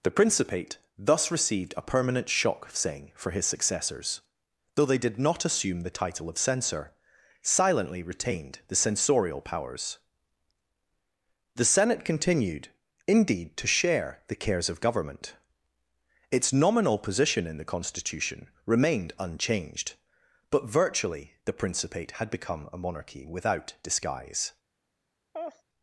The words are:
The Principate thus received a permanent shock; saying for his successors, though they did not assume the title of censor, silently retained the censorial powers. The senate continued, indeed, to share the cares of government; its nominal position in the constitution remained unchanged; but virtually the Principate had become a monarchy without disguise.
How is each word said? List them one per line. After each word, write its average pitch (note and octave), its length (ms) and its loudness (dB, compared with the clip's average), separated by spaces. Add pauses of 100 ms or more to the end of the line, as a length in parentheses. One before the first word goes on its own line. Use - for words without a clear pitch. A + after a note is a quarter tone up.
The F#2+ 80 2
Principate - 680 2 (180)
thus D3 320 2
received G#2 480 0
a - 60 -6
permanent B2+ 440 0
shock; - 440 0
saying C#2+ 440 -4
for - 140 -6
his F2+ 160 -2
successors, - 760 -2 (540)
though D3 100 6
they C3 120 2
did A#2 220 -2
not D3+ 260 0
assume F#2 360 0
the F2 100 -6
title F2 360 -6
of D#2+ 120 -6
censor, B2 540 -2 (500)
silently G#2 580 2
retained E2 680 -6
the G2 80 -8
censorial G#2 680 2
powers. C2+ 580 -6 (1600)
The A#2 100 2
senate G#3+ 380 4
continued, D3 680 0 (380)
indeed, B2+ 500 4
to A2+ 100 -4
share B2+ 600 2
the G#2+ 80 -4
cares F2+ 340 0
of E2+ 100 -6
government; F2+ 560 -2 (960)
its B2+ 220 2
nominal D#3+ 440 6
position G#2 480 2
in D#2 120 -8
the D2+ 80 -10
constitution - 840 -6 (160)
remained A#2 540 2
unchanged; F2+ 760 -4 (540)
but C3 160 2
virtually G#2 760 0
the G#2 100 -2
Principate - 580 -4
had G#2+ 180 -6
become E2 420 -6
a F#2 60 -12
monarchy D#2 480 -8
without F2+ 560 -4
disguise. - 720 -6 (1300)